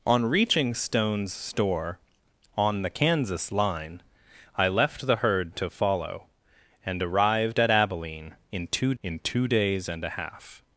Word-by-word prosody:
On 120 0 +4
reaching 155 - +3
Stone's 110 -4 -1
Store, 90 -3 -3 0.6
on 105 -1 +1
the 90 - -1
Kansas 140 - 0
line, 90 -4 -2 0.5
I 95 -1 +4
left 140 +7 +1
the 125 -4 +4
herd 95 -6 0
to 95 - -2
follow, 95 -2 -2 0.6
and 95 -1 -3
arrived 105 +5 +2
at 115 -1 +5
Abilene 80 -7 +1
in 90 -4 -6
two 130 +1 +1
in 80 -4 -7
two 125 +1 0
days 100 -6 +1
and 85 0 -5
a 85 - -4
half. - - -10
100 Hz, 145 wpm, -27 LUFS, 90-115 Hz, 0.6 s, at